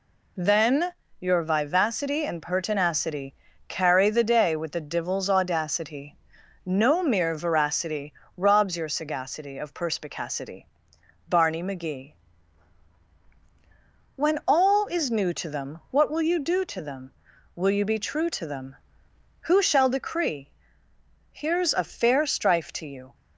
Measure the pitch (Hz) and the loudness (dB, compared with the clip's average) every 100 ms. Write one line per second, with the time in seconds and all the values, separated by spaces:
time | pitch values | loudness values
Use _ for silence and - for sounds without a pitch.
0 | _ _ _ - 180 208 226 277 359 - | _ _ _ -2 2 4 4 2 0 -6
1 | _ - 180 180 156 156 147 180 214 220 | _ -8 0 2 2 0 2 2 2 -2
2 | 285 294 294 175 156 185 180 208 175 156 | -4 -2 -2 -6 -2 -2 0 0 0 0
3 | 165 147 139 _ _ _ - - 185 180 | -4 -6 -10 _ _ _ -14 0 4 6
4 | 202 220 226 233 185 160 156 170 147 170 | 4 2 4 4 4 0 -2 -6 -2 -2
5 | 170 190 190 190 185 165 156 - 156 143 | 0 -2 2 2 2 -2 -2 -6 -6 -10
6 | 143 - _ - - - 180 190 226 339 | -14 -20 _ -20 -20 -12 -2 2 4 4
7 | 349 202 165 156 170 160 147 - 160 151 | 2 2 0 -2 0 2 2 -2 -4 -6
8 | 143 - - - 196 208 202 170 156 - | -8 -16 -20 0 4 4 2 -2 -6 -6
9 | 147 139 131 - 143 135 147 - 170 - | -6 -6 -6 -10 -10 -10 -10 -6 -4 -4
10 | 147 - 123 - 170 95 _ _ _ _ | -8 -8 -8 -8 -8 -12 _ _ _ _
11 | _ _ - 170 160 160 185 185 165 135 | _ _ 0 2 2 0 -4 -4 -6 -6
12 | 139 _ _ _ _ _ _ _ _ _ | -12 _ _ _ _ _ _ _ _ _
13 | _ _ _ _ _ _ _ _ _ _ | _ _ _ _ _ _ _ _ _ _
14 | _ - 294 311 - 311 392 403 415 339 | _ -2 0 0 2 4 6 4 2 -2
15 | 277 220 185 - 160 143 135 160 _ 269 | 0 0 0 -2 -4 -6 -6 -10 _ 2
16 | 254 311 320 349 277 370 370 190 147 131 | 2 2 0 0 0 -2 -2 -6 -8 -10
17 | 131 _ _ _ _ - 190 202 202 220 | -12 _ _ _ _ -2 0 2 0 -2
18 | 214 302 339 - 156 139 131 131 _ _ | -2 -2 -2 -4 -6 -8 -8 -16 _ _
19 | _ _ _ _ - 381 - 269 262 254 | _ _ _ _ 2 2 4 2 2 0
20 | - 330 302 143 135 _ _ _ _ _ | -4 -4 -4 -4 -12 _ _ _ _ _
21 | _ _ _ - 302 349 339 - 170 - | _ _ _ -8 -4 -2 0 -2 -4 0
22 | 240 262 302 - 202 170 - - 151 135 | 2 2 0 0 2 0 -2 -12 -10 -12
23 | 127 _ _ | -16 _ _